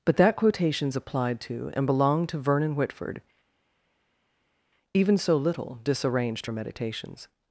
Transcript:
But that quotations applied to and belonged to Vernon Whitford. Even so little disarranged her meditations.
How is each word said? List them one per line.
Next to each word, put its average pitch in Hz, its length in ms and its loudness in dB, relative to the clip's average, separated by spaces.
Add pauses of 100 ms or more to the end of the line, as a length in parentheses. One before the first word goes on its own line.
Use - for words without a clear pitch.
But 165 120 4
that 202 180 6
quotations 156 600 0
applied 123 460 -2
to 123 320 -8
and 139 120 0
belonged 143 440 2
to 160 100 -6
Vernon 143 360 0
Whitford. - 460 -4 (1700)
Even 196 240 4
so 170 220 2
little 139 460 -4
disarranged 123 640 0
her 117 80 -8
meditations. - 760 -8 (240)